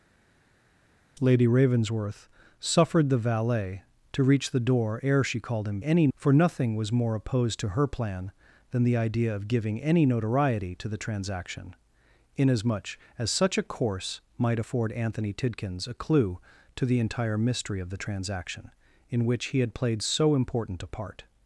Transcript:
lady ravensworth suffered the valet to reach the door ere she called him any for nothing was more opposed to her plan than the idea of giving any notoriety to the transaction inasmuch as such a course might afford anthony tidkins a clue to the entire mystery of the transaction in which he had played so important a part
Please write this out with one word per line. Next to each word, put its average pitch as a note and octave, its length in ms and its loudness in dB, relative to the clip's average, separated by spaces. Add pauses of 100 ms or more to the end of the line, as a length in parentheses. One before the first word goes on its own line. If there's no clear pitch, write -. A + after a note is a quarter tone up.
(1200)
lady B2+ 280 6
ravensworth A2+ 800 2 (320)
suffered D#3+ 500 4
the C3 80 4
valet A2 640 -2 (300)
to C#3 120 2
reach C3+ 280 4
the C3 80 2
door A#2 420 0
ere C#3 220 2
she - 160 -4
called G#2+ 260 -4
him G2+ 160 -4
any D#3 320 4
for - 180 2
nothing C#3 440 4
was G#2+ 160 -2
more A#2 240 0
opposed A#2+ 420 -2
to F#2 160 -4
her C#3+ 140 2
plan G2 420 -6 (400)
than A#2+ 140 2
the A#2+ 120 4
idea A2+ 380 0
of G2+ 140 -6
giving A2 320 -2
any D#3 260 4
notoriety A2+ 680 0
to - 100 -12
the G#2 100 -4
transaction F#2+ 760 -8 (640)
inasmuch A#2 540 0 (280)
as A2+ 140 -2
such - 240 2
a G#3+ 60 0
course - 580 -6 (180)
might A#2 220 2
afford A2+ 340 -4
anthony A2+ 400 -4
tidkins G2 560 -6
a A#2+ 60 -10
clue G#2+ 440 0 (380)
to - 80 -2
the B2 160 2
entire A2+ 380 -2
mystery A2 420 -2
of F2+ 80 -8
the F#2+ 100 -10
transaction F#2+ 720 -8 (380)
in A#2+ 160 0
which A#2+ 220 -2
he C3+ 140 -2
had A#2 140 -2
played A2+ 280 -2
so D3+ 320 2
important A#2 480 -2
a F#2 60 -12
part - 360 -12 (220)